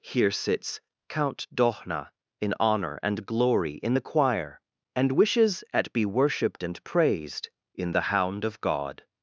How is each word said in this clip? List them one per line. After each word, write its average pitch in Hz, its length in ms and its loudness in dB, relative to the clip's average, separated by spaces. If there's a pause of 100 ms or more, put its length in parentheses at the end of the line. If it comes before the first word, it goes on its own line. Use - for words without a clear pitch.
Here 107 300 2
sits - 500 -4 (260)
Count - 460 -4
Dohna 107 560 0 (300)
in 104 200 -2
honor 101 440 0
and 104 220 -2
glory 113 480 2 (100)
in 120 120 0
the 127 80 2
choir 110 600 0 (340)
and 131 160 2
wishes 214 520 2 (100)
at - 200 0
be 110 120 2
worshipped 113 580 0
and 87 200 -6
praised 104 680 -2 (260)
in 87 160 -2
the 85 220 0
hound 98 320 0
of 110 160 -6
God. 71 420 -2 (200)